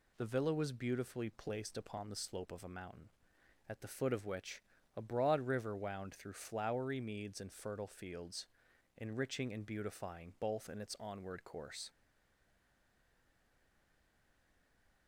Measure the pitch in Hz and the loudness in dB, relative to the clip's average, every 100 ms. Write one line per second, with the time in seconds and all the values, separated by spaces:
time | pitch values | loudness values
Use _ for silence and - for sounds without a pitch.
0 | _ - 113 127 147 156 151 123 123 123 | _ -4 4 6 6 6 2 2 2 4
1 | 123 123 113 - - 107 110 - - 104 | 2 0 0 0 -2 -2 -2 -6 -4 -6
2 | 104 101 - 95 92 90 92 90 90 - | -4 -4 -2 -2 -2 -6 -6 -6 -6 -10
3 | 85 _ - _ - - - 110 - - | -16 _ -20 _ -20 -20 -10 -8 -6 2
4 | 135 117 101 95 - - _ - _ - | 4 4 2 -2 -2 -10 _ -20 _ -8
5 | 113 120 135 156 127 131 113 101 101 98 | 0 4 8 6 6 2 2 -2 0 -2
6 | 98 - 101 95 - 110 107 123 131 135 | -4 -8 -10 -8 -2 2 4 4 2 0
7 | 117 104 104 101 98 - 107 104 101 - | 0 -2 -2 -4 -8 -4 -4 -2 -4 -4
8 | 95 85 87 - - _ - - _ - | -4 -4 -4 -6 -8 _ -20 -20 _ -6
9 | 110 110 131 - 127 107 107 107 101 - | -2 0 0 2 0 -2 -2 0 0 -2
10 | 95 85 87 - 110 110 - 104 104 - | -6 -4 -10 0 0 2 -2 -6 -6 -6
11 | 107 101 92 90 - 85 73 - - _ | -4 -4 -4 -6 -6 -8 -6 -8 -10 _
12 | _ _ _ _ _ _ _ _ _ _ | _ _ _ _ _ _ _ _ _ _
13 | _ _ _ _ _ _ _ _ _ _ | _ _ _ _ _ _ _ _ _ _
14 | _ _ _ _ _ _ _ _ _ _ | _ _ _ _ _ _ _ _ _ _